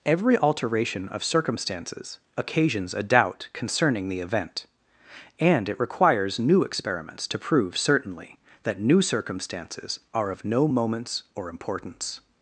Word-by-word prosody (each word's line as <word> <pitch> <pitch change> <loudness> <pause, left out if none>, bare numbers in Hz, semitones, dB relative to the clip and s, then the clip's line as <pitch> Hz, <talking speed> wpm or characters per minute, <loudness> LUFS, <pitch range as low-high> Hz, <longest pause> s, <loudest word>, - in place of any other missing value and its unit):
Every 195 +12 +5
alteration 115 - 0
of 105 - -6
circumstances 165 0 -2 0.2
occasions 110 - 0
a 105 - -3
doubt 100 - +3
concerning 95 -1 0
the 95 -1 -4
event; 90 0 -4 0.7
and - - +4
it - - -5
requires 95 +1 +3
new 175 +11 +5
experiments - - -5
to - - -3
prove 90 - +1
certainly, 100 - 0 0.2
that 110 -4 -3
new 150 - +6
circumstances 100 - -4
are 110 -3 -1
of 95 - -9
no 125 +8 +3
moments 115 -4 -1
or - - -8
importance. - - -7
115 Hz, 130 wpm, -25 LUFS, 95-150 Hz, 0.7 s, new